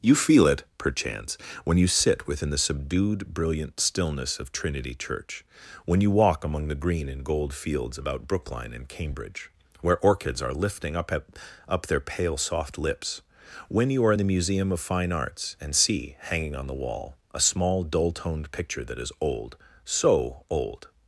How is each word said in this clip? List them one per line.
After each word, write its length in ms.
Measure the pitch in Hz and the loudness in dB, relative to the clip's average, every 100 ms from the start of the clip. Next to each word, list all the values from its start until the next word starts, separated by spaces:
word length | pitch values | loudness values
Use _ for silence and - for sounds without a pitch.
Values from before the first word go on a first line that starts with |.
You 120 | - | 8
feel 320 | 294 - 151 78 | 6 8 8 8
it, 160 | 69 - - | 4 -4 -4
perchance, 580 | - 62 64 52 53 - - - | -2 -2 -4 -6 -8 -10 -12 -6
when 140 | - 87 | 2 4
you 80 | |
sit 400 | 90 - - - | 6 4 2 2
within 240 | - 71 76 | -2 -4 -2
the 80 | 71 | 0
subdued, 800 | - 71 69 90 101 104 90 | 0 -2 0 0 2 0 -4
brilliant 440 | 85 82 80 73 - | -2 0 0 -4 -2
stillness 600 | - - 82 71 64 - | -2 0 -2 -2 -4 -6
of 120 | - | -6
Trinity 440 | - 87 69 65 | -4 -4 -4 -8
church 500 | 64 - - - - _ - - - | -8 -6 -8 -8 -14 _ -20 -20 -12
when 160 | - 90 | 0 4
you 80 | 104 | 4
walk 340 | 101 104 76 | 6 4 4
among 260 | 76 76 76 | -2 -4 -4
the 120 | 73 | -2
green 260 | 85 85 69 | 0 -2 -4
and 160 | 67 | -8
gold 300 | 67 76 73 | -2 -2 -2
fields 460 | 69 82 73 60 67 | -6 -4 -4 -4 -6
about 280 | 67 65 62 | -6 -6 -4
Brookline 460 | 95 - 62 58 | -4 -4 -10 -10
and 140 | 58 65 | -12 -14
Cambridge, 640 | - 76 65 50 - - _ _ - | -6 -6 -6 -8 -12 -16 _ _ -4
where 180 | 87 87 | 2 6
orchids 420 | 101 98 - 62 | 6 4 0 -4
are 140 | 64 | -4
lifting 400 | 67 101 - 76 | -2 -2 -2 -4
up 160 | 85 82 76 - - - - - | -4 -2 -4 -6 -20 -20 -20 -4
up 160 | 92 | -4
their 140 | - 73 | 0 -2
pale, 360 | - - 87 | -2 -2 -2
soft 440 | 71 - 82 78 - | -2 -2 -2 -4 -4
lips 420 | 76 - - - _ _ - - - | -4 -4 -6 -8 _ _ -20 -18 -2
when 220 | 107 131 | 2 2
you 120 | 135 | 4
are 100 | 110 | 4
in 80 | 104 | 4
the 120 | 98 | 4
Museum 400 | 95 90 98 95 | 2 2 0 0
of 80 | 87 | -2
Fine 320 | - 92 90 | -2 0 0
Arts 460 | 85 64 - - - | -2 -4 -6 -10 -8
and 160 | 76 | -2
see, 400 | 71 - 92 58 - | 2 2 0 -4 -14
hanging 340 | - 85 78 | -4 -2 -2
on 140 | 69 67 | -6 -6
the 60 | |
wall, 420 | 67 62 57 - - _ | -4 -4 -6 -8 -16 _
a 60 | 67 | 0
small 420 | - - 90 95 | 2 2 2 2
dull 300 | 82 80 85 | 0 2 2
toned 400 | 82 87 78 73 | 0 -4 -4 -6
picture 320 | - 85 - | -8 -6 -8
that 160 | 58 58 | -8 -8
is 100 | 62 - | -8 -2
old 360 | 76 58 57 - - - | -2 -2 -8 -14 -20 -20
so 600 | - - 160 82 62 65 _ | -4 2 6 4 2 -8 _
old! 400 | 80 55 52 - _ | -2 -2 -6 -18 _